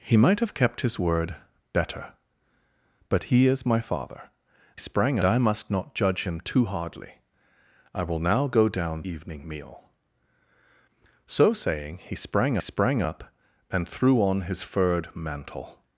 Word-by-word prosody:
"He 115 Hz, 0 st, +4 dB
might 165 Hz, -, +6 dB
have 235 Hz, -3 st, -1 dB
kept 120 Hz, -3 st, +1 dB
his 120 Hz, -2 st, -1 dB
word 85 Hz, -1 st, 0 dB, 0.4 s
better. -, -, -3 dB, 0.9 s
But -, -, 0 dB
he 125 Hz, +1 st, +5 dB
is 130 Hz, 0 st, +1 dB
my 115 Hz, -2 st, +3 dB
father, 115 Hz, -, -7 dB, 0.5 s
sprang 130 Hz, -4 st, +1 dB
I 110 Hz, +7 st, +4 dB
must 110 Hz, -3 st, +1 dB
not 95 Hz, -2 st, -3 dB
judge 95 Hz, 0 st, 0 dB
him 85 Hz, -4 st, -5 dB
too 125 Hz, +6 st, +2 dB
hardly. 85 Hz, -, -8 dB, 0.8 s
I 90 Hz, -, -2 dB
will 85 Hz, -1 st, -3 dB
now 115 Hz, -, +2 dB
go 110 Hz, -5 st, +4 dB
down 85 Hz, -5 st, -4 dB
evening 80 Hz, -3 st, -10 dB
meal." 75 Hz, -2 st, -12 dB, 1.4 s
So -, -, +5 dB
saying, 75 Hz, +3 st, -3 dB
he -, -, -10 dB
sprang -, -, +1 dB
sprang -, -, +1 dB
up -, -, -6 dB, 0.4 s
and 90 Hz, -2 st, -1 dB
threw 130 Hz, 0 st, +3 dB
on 95 Hz, 0 st, +2 dB
his 90 Hz, 0 st, -3 dB
furred 90 Hz, -3 st, -1 dB
mantle. 75 Hz, -4 st, -9 dB
95 Hz, 145 wpm, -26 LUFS, 85-120 Hz, 1.4 s, might